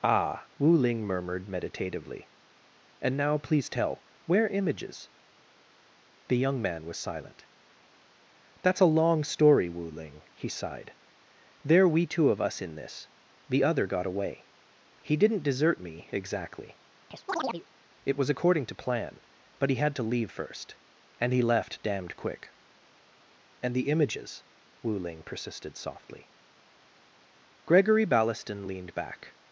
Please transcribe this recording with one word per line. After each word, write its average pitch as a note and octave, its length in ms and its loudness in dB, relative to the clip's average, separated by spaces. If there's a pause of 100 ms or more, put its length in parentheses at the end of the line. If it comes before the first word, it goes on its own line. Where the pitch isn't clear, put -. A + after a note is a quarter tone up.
"Ah!" F#2 440 0 (100)
Wu D#3+ 180 6
Ling A#2+ 300 2
murmured F#2 420 -4
meditatively. F2 840 -6 (680)
"And C3 160 -2
now D3 220 0
please D3 320 0
tell, F#2 340 -2 (220)
where G#3 220 2
Images?" F#3 640 -4 (1160)
The B2+ 100 2
young C3 220 0
man E2+ 280 -2
was E2 100 -8
silent. - 480 -8 (1200)
"That's F#3 160 4
a E3 160 8
long D#3+ 280 4
story, C#3+ 460 6
Wu E2+ 200 -6
Ling," D#2 340 -12 (100)
he - 140 -8
sighed. D2 480 -8 (680)
"There F3 240 6
we E3 200 2
two D3+ 240 4
of G#2 100 0
us G2+ 220 -2
in E2 120 -8
this. - 340 -14 (380)
The C3 160 2
other C#3+ 220 2
got F#2 220 -2
away. F#2+ 420 -4 (540)
He D3 120 0
didn't G3 280 2
desert C#3+ 360 0
me E2 320 -14
exactly. G2 680 -6 (1300)
It C#3 120 0
was C3+ 120 0
according D3+ 380 2
to - 80 -10
plan, A2 460 -4 (380)
but C#3 120 0
he B2+ 60 2
had D3 180 0
to B2+ 80 -2
leave A2+ 280 0
first, - 480 -12 (440)
and B2+ 120 0
he B2 100 4
left A#2 420 0
damned G2 320 -4
quick." - 340 -8 (1120)
"And B2 140 -2
the B2+ 120 0
Images?" D3 540 -2 (400)
Wu A2 160 -2
Ling E2+ 240 -8
persisted - 540 -12
softly. - 560 -14 (1300)
Gregory G3+ 400 6
Ballaston A2+ 640 0
leaned F#2 300 -8
back. - 400 -8 (180)